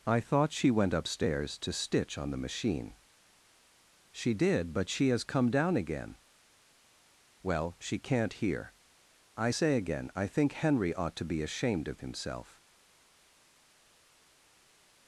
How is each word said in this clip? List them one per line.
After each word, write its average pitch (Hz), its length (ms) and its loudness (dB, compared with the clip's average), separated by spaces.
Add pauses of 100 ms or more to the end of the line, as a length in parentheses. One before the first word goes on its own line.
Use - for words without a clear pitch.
"I 113 140 4
thought 143 320 2
she - 200 4
went 101 240 4
upstairs 76 640 0
to 92 120 -4
stitch - 460 -2
on 71 140 -4
the 65 120 -4
machine." 65 520 -4 (1160)
"She - 220 -2
did, 104 400 0
but 92 160 -2
she 135 200 2
has 120 140 2
come 123 280 2
down 156 260 2
again." 71 400 -4 (1300)
"Well, 85 360 0
she - 200 -4
can't 117 340 0
hear." 71 400 -2 (640)
"I 113 140 0
say 147 280 2
again 78 380 -2
I 98 140 -2
think 147 240 2
Henry 117 420 2
ought 82 220 -2
to 85 80 -6
be 78 180 -2
ashamed 80 460 -2
of 65 100 -8
himself. 64 600 -10 (2500)